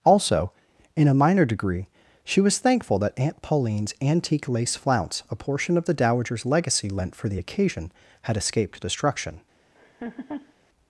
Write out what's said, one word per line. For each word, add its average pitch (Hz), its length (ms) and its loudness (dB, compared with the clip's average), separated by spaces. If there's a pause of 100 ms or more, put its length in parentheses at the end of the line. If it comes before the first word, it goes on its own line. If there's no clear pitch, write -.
Also, 110 480 4 (440)
in 151 120 4
a 139 60 6
minor 156 320 6
degree, 95 420 -4 (360)
she - 180 2
was 202 180 2
thankful 247 400 2
that 202 180 -2
Aunt 139 240 -2
Pauline's 107 600 -2
antique 151 460 0
lace 120 280 -2
flounce - 540 -2
a 117 60 -8
portion 143 420 -4
of 170 80 -2
the 175 80 0
dowager's 120 520 0
legacy 143 440 0
lent 92 260 -4
for - 140 -6
the 98 100 -4
occasion 90 540 -4 (320)
had 110 140 -2
escaped - 440 -2
destruction. 87 600 -4 (1500)